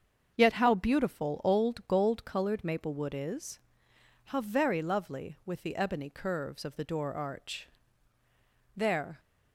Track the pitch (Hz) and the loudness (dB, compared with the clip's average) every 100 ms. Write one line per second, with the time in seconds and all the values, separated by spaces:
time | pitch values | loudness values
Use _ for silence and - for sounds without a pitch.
0 | _ _ _ - 226 196 240 208 226 285 | _ _ _ 6 6 8 4 4 4 2
1 | 240 - 147 147 - 202 233 240 - 185 | 2 -2 -4 0 4 4 2 -2 2 4
2 | 208 226 - 196 196 214 170 160 160 143 | 4 0 -4 -2 -2 -2 -2 -4 -4 -4
3 | 147 139 143 262 - - _ _ _ _ | -4 -4 -6 -8 -10 -16 _ _ _ _
4 | _ _ - 269 214 240 294 170 160 202 | _ _ -6 -4 0 2 2 2 0 -2
5 | 170 135 147 151 - 175 165 - 190 156 | -2 -10 -10 -12 -8 -6 -4 -2 -2 -2
6 | 139 - 190 170 139 139 151 - 151 160 | -6 -6 -4 -4 -6 -8 -10 -8 -4 -2
7 | 147 156 143 135 - - - _ _ _ | -2 -4 -6 -8 -12 -12 -14 _ _ _
8 | _ _ _ _ _ _ _ - 214 165 | _ _ _ _ _ _ _ -2 0 0
9 | 143 156 _ _ _ | -4 -12 _ _ _